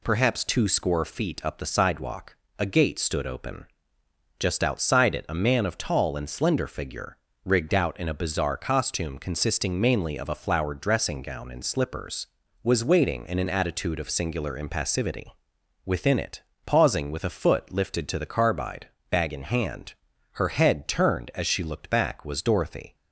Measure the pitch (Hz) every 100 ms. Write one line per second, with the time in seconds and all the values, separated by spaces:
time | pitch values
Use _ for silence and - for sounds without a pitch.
0 | - 110 127 - - - 101 - 92 85
1 | 80 - 98 - 78 - - - 92 85
2 | 65 55 - _ _ - 98 156 139 -
3 | - 78 67 64 60 50 - _ _ _
4 | _ _ _ _ 92 - 73 65 - 127
5 | 120 69 - 82 107 127 98 - - 165
6 | 87 73 73 - 160 147 67 - 67 62
7 | 50 - _ _ 92 95 78 95 85 -
8 | 85 76 82 78 73 69 - 135 - -
9 | 80 67 - 85 117 - 98 90 120 120
10 | 82 69 73 76 - 85 76 71 101 110
11 | - 71 65 64 123 123 - 131 131 110
12 | 92 - - _ _ _ 117 120 120 180
13 | 104 64 55 90 92 95 87 - 87 76
14 | 73 - 82 78 73 65 73 76 69 -
15 | 104 58 - - _ _ _ _ - 90
16 | 135 123 58 - _ _ - 151 151 95
17 | 71 78 90 - 175 92 - 92 95 -
18 | 76 82 71 - 117 82 55 50 - _
19 | _ 87 82 71 69 123 87 53 - -
20 | _ _ _ - 90 - 156 80 - -
21 | 180 78 58 - 85 - 82 76 - 117
22 | 101 - - 73 - 104 78 - - _
23 | _